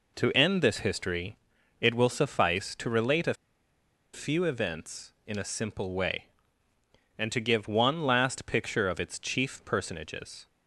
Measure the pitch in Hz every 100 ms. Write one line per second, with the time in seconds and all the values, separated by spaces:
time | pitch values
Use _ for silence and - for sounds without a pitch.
0 | _ - 123 127 160 196 135 - 104 -
1 | 95 87 90 - _ _ _ _ 117 117
2 | 123 - 139 - 90 87 - - 123 113
3 | 117 160 165 110 _ _ _ _ _ _
4 | _ - - 160 175 120 98 80 - -
5 | - _ - 104 - - 107 - 98 92
6 | 90 - - _ _ _ _ _ _ _
7 | _ - 110 127 110 113 104 107 120 165
8 | 143 123 131 - - 117 - 120 95 87
9 | 87 - - - 135 - - 104 - 82
10 | 78 - - - - _